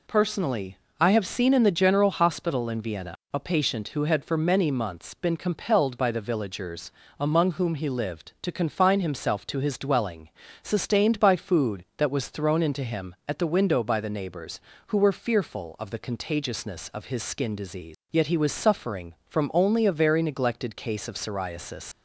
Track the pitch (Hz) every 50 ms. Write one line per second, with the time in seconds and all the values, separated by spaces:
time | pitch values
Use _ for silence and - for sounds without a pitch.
0 | _ - - 214 214 208 - 202 180 139 127 110 95 92 92 _ _ _ _ _
1 | 160 185 208 226 190 - - - 240 262 269 262 233 208 175 - 190 185 196 196
2 | 202 202 - - 170 175 - - - 170 143 127 120 117 113 113 104 117 107 98
3 | 90 87 82 - _ _ - 143 - - 180 156 143 - - 110 104 - - 147
4 | 147 151 170 147 - - 170 156 156 175 185 202 180 151 139 123 113 98 90 -
5 | - - - _ - 175 170 - - 180 165 - - - 233 190 147 135 123 -
6 | 131 120 110 113 104 120 117 107 107 98 - - 95 87 85 85 - - _ -
7 | - - _ - 147 151 151 165 175 185 160 - 185 170 165 135 156 143 127 123
8 | 110 92 82 80 - - _ _ - 180 - - 175 151 - - 190 185 196 202
9 | 180 156 139 - - 127 107 101 - - - 139 135 147 131 - - 135 139 123
10 | 107 92 82 80 78 - _ _ - - - - _ - 214 202 - - 208 202
11 | 202 220 233 - 220 196 185 - - - 185 160 139 117 101 92 - _ _ -
12 | 151 135 139 143 - - - - 147 151 156 165 165 151 135 143 131 117 117 101
13 | 92 92 87 _ _ - 151 - 175 156 160 185 202 180 156 127 110 104 113 107
14 | 104 107 104 104 95 92 90 85 82 87 - - _ - - - _ - - 202
15 | 196 202 190 - - - 233 208 175 - - 104 87 82 80 - 110 101 113 110
16 | - - 120 - - - 156 151 143 131 113 - - 110 90 - - - - 107
17 | - - 131 117 - - - - 131 110 107 101 101 87 - 92 82 82 78 _
18 | _ _ - 160 151 131 175 156 151 143 - - - 220 202 - - 123 104 92
19 | 87 85 - _ _ _ - 160 147 143 - 175 185 202 220 233 226 202 165 147
20 | 160 156 156 165 165 156 135 - 127 120 120 _ - 117 - - - 123 107 104
21 | - - 101 - - 110 101 98 92 90 87 82 - - - 82 - - - _